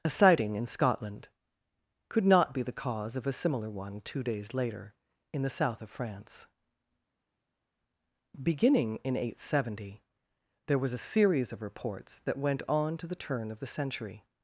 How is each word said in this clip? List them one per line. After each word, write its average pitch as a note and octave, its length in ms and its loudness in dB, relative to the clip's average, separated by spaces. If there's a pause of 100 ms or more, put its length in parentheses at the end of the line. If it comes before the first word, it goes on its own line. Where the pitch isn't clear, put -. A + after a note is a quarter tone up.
A F3 60 0
sighting A#2 460 6
in A#2 100 -2
Scotland A2+ 600 0 (800)
could G3+ 160 0
not F#3+ 300 6
be B2+ 80 0
the B2+ 80 -2
cause A2 440 -4
of B2 120 -2
a C#3 60 0
similar B2 360 -2
one G2+ 320 -8
two - 220 -6
days G#2 280 -4
later G#2+ 440 -6 (360)
in C3+ 120 -2
the C3+ 60 -2
south B2+ 300 -2
of A2 120 -14
France. G#2+ 560 -10 (1900)
Beginning D3 600 4
in B2+ 140 0
eight - 260 -4
hundred - 140 0
seventy, G#2 440 -4 (680)
there C#3 100 4
was B2+ 160 0
a - 140 -6
series F3+ 440 4
of G#2+ 100 -10
reports - 580 -8
that - 180 -4
went C#3 280 0
on D3+ 300 0
to E3 100 -8
the E3+ 160 -8
turn A2+ 300 -4
of G#2+ 80 -10
the C#3 60 -8
century. A#2+ 580 -6 (200)